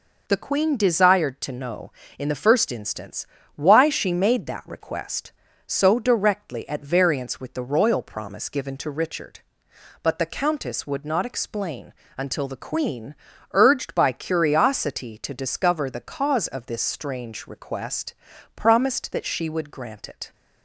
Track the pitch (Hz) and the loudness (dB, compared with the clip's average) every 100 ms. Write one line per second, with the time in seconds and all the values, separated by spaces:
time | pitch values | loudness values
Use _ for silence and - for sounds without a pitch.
0 | _ _ _ 196 - 285 311 262 190 165 | _ _ _ -2 0 0 0 2 0 6
1 | 185 185 147 131 - 123 127 104 90 _ | 6 6 2 -4 -8 -6 -6 -8 -12 _
2 | - - 143 147 214 240 - 117 107 - | -20 -6 -4 2 4 4 2 -4 -6 -10
3 | 98 - - _ _ - 151 220 302 - | -10 -12 -14 _ _ 0 6 8 6 2
4 | 185 175 202 247 139 110 - - - - | 0 2 2 2 -2 -10 -10 -14 -8 -8
5 | - - - _ _ _ - - 190 233 | -6 -10 -10 _ _ _ -8 2 4 4
6 | 220 233 208 190 - 123 - 147 143 175 | 4 4 4 0 -6 -8 -6 -8 2 4
7 | 180 139 123 - 127 - 123 147 220 156 | 4 2 -4 -8 -6 -6 0 2 4 2
8 | - 110 107 101 - 143 135 135 151 139 | -2 -8 -8 -10 -6 -4 -4 -6 -6 -4
9 | 160 - - - _ _ _ _ - - | -4 -6 -12 -18 _ _ _ _ -20 -2
10 | 165 - 165 - 294 311 131 - - 139 | -2 0 -4 -2 -2 -2 -4 -6 -4 -4
11 | 143 160 233 - - 214 190 120 78 _ | -2 -2 -2 -6 -6 -4 -4 -6 -12 _
12 | _ - 135 - 139 131 - 320 269 123 | _ -8 -6 -4 -4 -6 -4 -2 0 -2
13 | 110 - - - _ 190 233 269 - - | -10 -14 -20 -20 _ 6 6 6 0 2
14 | 139 - - 180 160 151 226 269 151 - | 2 2 -2 2 4 4 4 2 -4 -4
15 | 120 110 - 131 131 - 180 165 139 123 | -10 -10 -10 -6 -6 0 0 2 -4 -6
16 | - - 285 262 - 135 117 117 - - | -12 -4 0 0 -2 -8 -8 -6 -6 -6
17 | 143 127 120 110 - 107 - 104 117 - | -6 -6 -8 -10 -12 -16 -6 -6 -4 -8
18 | - _ - - - - 226 233 262 - | -10 _ -20 -20 -20 0 4 4 2 -4
19 | - 160 - - 160 156 151 - 117 107 | -6 -6 -4 -4 -2 -4 -6 -10 -10 -10
20 | - - - _ _ _ | -16 -14 -16 _ _ _